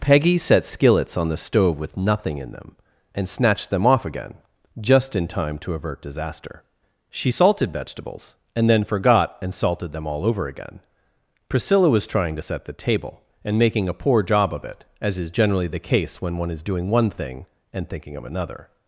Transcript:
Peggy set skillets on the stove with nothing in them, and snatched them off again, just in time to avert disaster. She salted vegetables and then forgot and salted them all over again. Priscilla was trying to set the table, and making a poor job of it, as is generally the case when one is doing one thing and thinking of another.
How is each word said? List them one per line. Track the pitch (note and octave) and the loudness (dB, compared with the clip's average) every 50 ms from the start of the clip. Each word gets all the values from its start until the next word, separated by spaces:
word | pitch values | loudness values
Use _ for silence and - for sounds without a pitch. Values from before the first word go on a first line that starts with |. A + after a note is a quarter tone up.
Peggy | - D3 C#3+ D3 D3+ F3 F3 E3+ | 6 6 6 6 6 4 2 2
set | - - A#2 F#2 - | 4 4 4 4 4
skillets | - - - C3+ B2 G#2+ E2+ C#2+ - - | 0 -2 4 6 6 6 6 2 0 -2
on | F2+ E2 D#2+ | -2 -2 -2
the | D#2+ | -2
stove | D#2 - - - A2 F#2+ F2+ D#2+ | -4 -6 0 2 4 4 4 2
with | D2 D#2 D2 - | -2 -6 -8 -6
nothing | F#2 F#2 G#2 G#2+ G2+ - F2+ D2+ C#2+ | -2 0 0 0 0 -2 -6 -6 -6
in | C2 A#1 | -8 -12
them, | G1+ G1+ - - _ _ _ _ _ _ _ _ _ | -12 -16 -16 -18 _ _ _ _ _ _ _ _ _
and | - F#2+ F#2 | -4 -4 -4
snatched | - - B2+ A2 G2+ - - - | -2 2 2 2 2 0 -2 -4
them | G2+ F2+ G2 | -2 2 4
off | B2 C3+ A#2+ - | 4 4 2 0
again, | E2 C#2 B1+ G1+ - - - _ _ _ _ _ _ _ A#2 | -6 -8 -8 -10 -12 -16 -20 _ _ _ _ _ _ _ -8
just | G#2+ A2+ C3 C3 B2 - - | 2 4 4 4 4 0 -2
in | F#2+ E2+ | -2 -2
time | E2 - G2 D#2+ D2+ D2+ D2+ | -2 -2 -4 -4 -4 -4 -6
to | - F#2 E2+ | -6 -6 -6
avert | D#2 D2+ D#2+ C#2 _ | -6 -6 -8 -10 _
disaster. | - D2 C#2+ D2+ D#2 - - - - - - - _ _ _ _ _ _ _ _ _ _ | -12 -10 -8 -8 -8 -8 -8 -12 -16 -16 -18 -18 _ _ _ _ _ _ _ _ _ _
She | - - - | -12 -4 -4
salted | C3 A2+ - F3+ G3+ G#3 - C3 F2+ | -4 2 4 4 4 4 2 -2 -4
vegetables | D2 D2 B1+ - - - - - G1+ - - - - _ _ _ _ | -4 -8 -8 -8 -12 -12 -12 -12 -14 -14 -16 -20 -20 _ _ _ _
and | A#2 A#2 A2+ | 2 4 4
then | A2+ G#2+ | 4 4
forgot | G#2 - G#2+ G2 F#2+ B2+ A#2 G2 E2+ - - - | 2 0 -2 2 4 4 6 6 4 0 -4 -8
and | F#2 F#2 F2+ | -8 -6 -4
salted | - - F#2 F2 - - D#2+ | -2 0 -2 0 -2 -6 -8
them | D2 D#2 D#2 | -8 -8 -6
all | D2+ D2 D2 E2+ | -6 -6 -2 -2
over | A2 A2+ G2+ D#2 C2+ | -2 0 -2 -4 -6
again. | C2+ - G1+ G1+ - - _ _ _ _ _ _ _ _ _ _ _ _ _ _ | -8 -12 -16 -16 -16 -20 _ _ _ _ _ _ _ _ _ _ _ _ _ _
Priscilla | - B2 - - G3 G3 F#3 D#3+ | -4 -4 0 2 4 4 6 6
was | A#2+ G#2 - | 4 2 0
trying | - - G#2+ F2+ D#2+ D#2 | 0 -2 -2 -2 0 -4
to | D2+ | -6
set | - - F2+ D2+ _ | -6 -6 -8 -8 _
the | - | -12
table, | D2 - - B2 A2+ F2+ C2+ - - _ _ _ _ _ _ | -14 -6 -2 -2 -2 -2 -4 -8 -16 _ _ _ _ _ _
and | G#2 G#2 A2 | -2 2 2
making | A#2 A2+ G#2+ A2+ G2 F2+ | 2 2 2 0 -2 -2
a | F2 | -4
poor | _ - D3 B2 A2+ | _ 0 2 2 2
job | F#2+ F2 G#2+ G#2 G2+ F#2 | 2 2 2 2 2 0
of | D#2+ D2 - | -2 -6 -8
it, | A1+ G1+ _ - _ _ _ | -12 -14 _ -20 _ _ _
as | - G#2 F#2+ F#2 | -4 -4 -2 -2
is | E2+ E2 | -6 -2
generally | - - A2 G#2 G2+ F#2 F2+ | 2 2 2 4 2 0 -2
the | E2+ D#2 E2+ | -2 -6 -8
case | - - C#3 G#2+ D#2+ D#2 - - | -4 0 0 0 0 -2 -6 -6
when | F#2 F2 F2 E2+ | -6 -4 -4 -4
one | E2+ E2+ | -4 -4
is | E2 D#2 | -6 -6
doing | D#2+ G#2 F#2+ F2+ F2 F#2+ | -4 -4 -2 -2 -2 0
one | A2 A#2+ A#2 G#2 | 2 2 2 0
thing | - - D2+ C2 B1+ C2 - _ _ _ _ _ | -2 -4 -8 -8 -8 -12 -16 _ _ _ _ _
and | - F#2+ E2+ - | -8 -8 -8 -6
thinking | - D#2 - D2+ D2 | -8 -10 -10 -10 -12
of | C#2+ A#1 | -12 -10
another. | B1 D#2 F#2 F2 D2 - - - _ _ _ _ | -8 -6 -6 -6 -6 -8 -16 -16 _ _ _ _